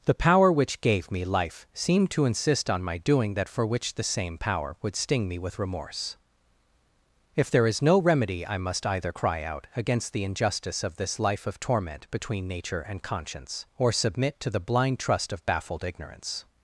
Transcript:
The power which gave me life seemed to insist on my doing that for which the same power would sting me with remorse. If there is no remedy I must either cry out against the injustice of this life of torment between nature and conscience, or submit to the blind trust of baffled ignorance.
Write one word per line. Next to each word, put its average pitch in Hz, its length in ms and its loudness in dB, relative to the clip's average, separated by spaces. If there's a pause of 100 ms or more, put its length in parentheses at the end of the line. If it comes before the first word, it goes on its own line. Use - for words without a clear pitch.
The 143 100 4
power 185 360 6
which 147 300 2
gave 104 300 2
me 90 140 -2
life 90 500 -2
seemed 185 360 2
to 147 140 2
insist 123 460 0
on 92 120 0
my 87 140 -4
doing 110 380 2
that 98 120 0
for 117 200 -2
which 120 260 -2
the 110 100 -6
same 85 360 -4
power 78 420 -2
would 104 140 -4
sting 117 320 0
me 90 100 -4
with 92 220 -6
remorse. 92 580 -6 (1160)
If - 160 2
there 120 160 6
is 113 160 0
no 175 180 6
remedy 113 440 2
I 104 120 -4
must 92 300 -2
either 90 260 -2
cry 82 320 -2
out 78 320 -8
against 123 380 -2
the 104 100 -2
injustice 98 600 -2
of 90 100 -4
this - 240 -4
life 104 260 0
of 101 140 -4
torment 92 520 -2
between 98 360 -4
nature 87 340 -4
and 98 220 -8
conscience, - 640 -8 (120)
or 123 140 4
submit 123 480 0
to - 100 -4
the 98 120 0
blind 123 380 0
trust - 340 0
of 95 120 -10
baffled 82 380 -2
ignorance. - 600 -8 (180)